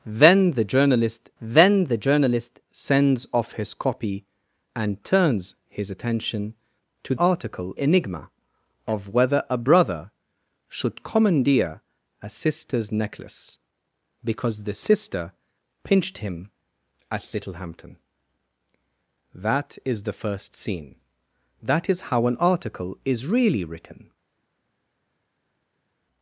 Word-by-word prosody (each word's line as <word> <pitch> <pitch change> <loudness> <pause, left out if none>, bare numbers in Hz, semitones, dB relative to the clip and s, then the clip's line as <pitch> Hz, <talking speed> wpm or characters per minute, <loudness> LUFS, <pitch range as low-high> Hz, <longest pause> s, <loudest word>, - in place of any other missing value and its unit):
Then 170 - +7
the 120 -7 0
journalist 115 -1 +2
then 175 - +6
the 120 -7 0
journalist 120 -1 +1
sends 135 -2 +2
off 115 -1 0
his 110 0 -6
copy 110 -6 -4 0.5
and 105 -4 -3
turns 145 - +2
his 105 -1 -7
attention 110 +1 -4 0.5
to - - -1
article 175 - -1
enigma 140 - +1 0.6
of 105 -3 -4
whether 125 +6 +3
a 125 - 0
brother 155 +9 +3 0.6
should - - -4
commandeer 140 - +2 0.4
a 105 - -11
sister's 125 -3 -1
necklace 110 -1 -6 0.7
because 110 -2 -3
the 105 -2 -5
sister 95 - +1 0.5
pinched 195 -1 +1
him 95 -1 -8 0.6
at - - -7
Littlehampton. 85 -3 -10 1.4
That 135 +7 -3
is 120 -6 -3
the - - -4
first 100 -2 -6
scene; 80 -10 -7 0.7
that 145 - 0
is 185 -1 0
how 120 -2 +2
an 120 -1 0
article 175 - -1
is 130 -1 -1
really 220 - +2
written. 85 0 -14
120 Hz, 105 wpm, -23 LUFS, 105-145 Hz, 1.4 s, Then